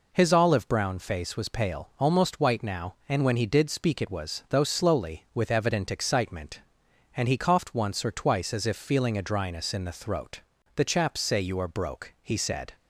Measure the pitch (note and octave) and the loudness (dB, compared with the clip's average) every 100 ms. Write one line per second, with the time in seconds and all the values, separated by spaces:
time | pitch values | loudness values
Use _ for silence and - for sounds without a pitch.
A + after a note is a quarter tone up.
0 | _ - F3 E3+ F3 C#3 - A#2 G2 F#2 | _ 2 6 6 6 4 4 0 2 -4
1 | - F#2 F2 - G#2+ - G2+ D2 - _ | -4 -4 -4 -6 -6 -2 -2 -2 -10 _
2 | C#3 F3+ F3+ - C#3 A#2 A2 F2+ F2 - | 2 4 2 2 0 2 -2 -4 -4 -8
3 | - C#3 C3 A#2+ A2 C#3+ D#3 - F3 C#3 | -4 0 2 2 2 2 2 0 -2 -2
4 | A2+ F2 D2+ - _ C3+ D3 - F3 D3+ | -4 -6 -8 -10 _ 0 0 2 2 2
5 | E2 D#2+ _ A#2+ A2 A2+ A2+ A2 F#2 G2 | 0 -10 _ -4 0 2 2 0 -2 -4
6 | - C3 A2+ E2+ D2 - _ _ _ _ | 0 0 0 -8 -12 -16 _ _ _ _
7 | _ - A#2+ C3 - F3+ - B2 G#2 - | _ -4 0 0 2 2 0 -4 -2 -2
8 | A#2 - D3 G#2 - A2 G#2+ G2 - C#3 | -6 -2 0 0 -2 -2 -2 -4 0 0
9 | B2 G#2 F2 G#2 F#2+ E2+ - G#2 F2+ - | 2 -2 -2 -2 -2 -6 -6 -4 -6 -8
10 | - F2 B1 - _ _ _ - C#3+ F3 | -4 -4 -6 -18 _ _ _ -2 0 2
11 | D#3+ - - A2 F#2 F#2 F2+ G2+ E2 C2 | 0 -2 -2 0 0 -2 -2 -2 -4 -6
12 | - _ - A2+ - C#2+ B1+ - | -16 _ -6 -4 -2 -6 -8 -16